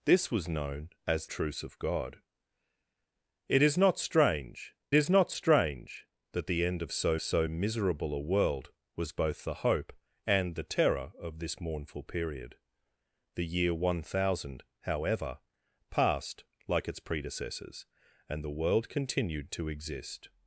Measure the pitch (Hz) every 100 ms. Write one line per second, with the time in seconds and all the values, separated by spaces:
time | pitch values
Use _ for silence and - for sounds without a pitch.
0 | - 180 - 107 82 78 71 71 80 _
1 | - 82 - - 78 - 71 _ 78 85
2 | 65 - _ _ _ _ _ _ _ _
3 | _ _ _ _ - 131 147 151 190 -
4 | - 160 131 78 62 - - _ _ 147
5 | 147 190 180 - - 147 80 65 - -
6 | _ _ _ - 82 85 87 90 80 -
7 | 87 80 - 85 80 80 104 113 95 76
8 | 80 71 76 98 90 69 - _ _ -
9 | 82 - 80 76 - 76 127 80 - -
10 | _ _ - 98 92 80 78 - 151 71
11 | 67 - 85 80 82 - 85 78 73 73
12 | - 85 82 69 62 - _ _ _ _
13 | _ _ _ - 85 87 87 82 90 87
14 | - 95 98 92 69 65 - _ - 76
15 | 80 110 69 64 _ _ _ _ _ -
16 | 120 71 - - _ _ - 85 - 82
17 | - 80 69 - 58 - - - - _
18 | _ _ _ 76 76 73 80 107 - 143
19 | 135 - 101 76 71 - 78 76 78 69
20 | - - - _